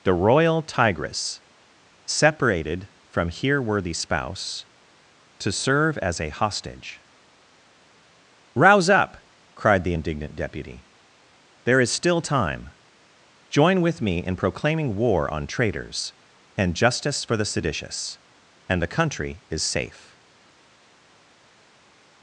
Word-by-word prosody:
"The 95 - +3
royal 160 - +4
tigress, 115 - -1 0.6
separated 120 - +2 0.2
from 85 - -2
here 135 +12 0
worthy 105 -7 -2
spouse, 80 - -4 0.7
to - - -3
serve 150 +4 +2
as 85 -3 -3
a 80 -2 -4
hostage." 80 - -5 1.5
"Rouse 195 +2 +8
up!" 195 - +5 0.4
cried 100 -5 +3
the 90 - -2
indignant 80 -3 -6
deputy. 65 0 -10 0.8
"There 130 +2 +5
is 120 -1 +2
still 175 +6 +2
time. 95 - -2 0.8
Join 175 +6 +5
with 170 -1 0
me 90 -6 -2
in 95 - -4
proclaiming 135 - -1
war 115 -8 +1
on 75 -2 -6
traitors - - -3 0.4
and 90 -5 0
justice 120 - +1
for 115 - -1
the 110 - -1
seditious, 105 - -4 0.5
and 90 -2 0
the - - -5
country 130 - -2
is - - -3
safe!" - - -4
110 Hz, 110 wpm, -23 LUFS, -, 1.5 s, Rouse